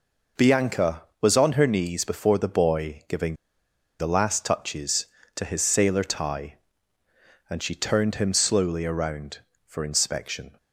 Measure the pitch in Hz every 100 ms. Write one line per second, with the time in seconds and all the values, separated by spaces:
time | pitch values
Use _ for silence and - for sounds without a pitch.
0 | _ _ _ - 127 131 127 - 87 80
1 | _ _ 107 127 156 139 143 101 87 87
2 | - 90 107 101 95 95 85 80 78 73
3 | _ 85 82 80 _ _ _ _ _ _
4 | 82 90 104 - - - - 78 73 -
5 | - _ _ - - 87 - - 98 95
6 | 95 - 76 71 71 _ _ _ _ _
7 | _ _ _ _ _ 85 - 85 - 107
8 | 107 - 101 92 - 107 90 85 82 82
9 | 80 76 73 - _ _ _ - 76 73
10 | - 73 - - 69 69 _